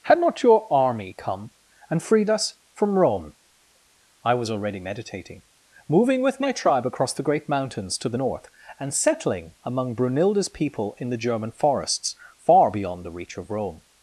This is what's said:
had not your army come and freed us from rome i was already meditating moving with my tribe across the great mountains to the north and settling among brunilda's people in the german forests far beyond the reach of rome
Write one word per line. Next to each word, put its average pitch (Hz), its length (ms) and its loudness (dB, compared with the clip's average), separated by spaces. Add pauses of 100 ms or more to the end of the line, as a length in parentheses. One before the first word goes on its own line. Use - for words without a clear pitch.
had 320 160 4
not 349 240 0
your 220 280 6
army 120 420 0
come 101 380 -8 (380)
and 160 120 0
freed 214 280 2
us 214 260 -2 (180)
from 202 240 0
rome 101 380 2 (880)
i 117 100 2
was 120 180 -2
already 104 280 -4
meditating 95 640 -12 (480)
moving 247 300 4
with 262 180 0
my 269 140 -2
tribe 135 320 2
across 127 260 -2
the - 100 -6
great 147 280 -2
mountains 127 480 -4
to - 100 -6
the 117 100 -4
north 120 360 -4 (280)
and 139 140 -6
settling 117 600 -2 (100)
among 127 300 -4
brunilda's 156 540 2
people 120 500 -4
in 127 100 -6
the 123 80 -2
german 113 340 -2
forests - 640 -2 (220)
far 165 320 6
beyond 90 360 -4
the 85 60 -10
reach 87 280 -12
of 87 100 -12
rome 101 320 -6 (220)